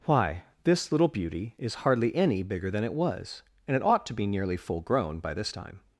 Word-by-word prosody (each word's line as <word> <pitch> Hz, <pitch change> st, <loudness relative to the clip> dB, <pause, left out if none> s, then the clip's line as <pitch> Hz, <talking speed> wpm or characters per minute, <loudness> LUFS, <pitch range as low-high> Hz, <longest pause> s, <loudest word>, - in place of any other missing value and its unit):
"Why, 90 Hz, +4 st, +2 dB, 0.2 s
this 175 Hz, 0 st, +3 dB
little 165 Hz, +2 st, +5 dB
beauty 100 Hz, -, -6 dB
is 115 Hz, -5 st, -6 dB
hardly 120 Hz, -3 st, +3 dB
any 160 Hz, -, +3 dB
bigger 95 Hz, 0 st, -4 dB
than 105 Hz, +3 st, -1 dB
it 115 Hz, -, -2 dB
was, 170 Hz, +2 st, -3 dB, 0.3 s
and 135 Hz, -, +1 dB
it 130 Hz, -, +3 dB
ought 225 Hz, +1 st, +4 dB
to -, -, -7 dB
be 105 Hz, -3 st, -2 dB
nearly 95 Hz, -3 st, -1 dB
full 85 Hz, -1 st, -5 dB
grown 80 Hz, -1 st, 0 dB
by -, -, -5 dB
this -, -, -3 dB
time." -, -, -12 dB
110 Hz, 220 wpm, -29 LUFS, 95-150 Hz, 0.3 s, little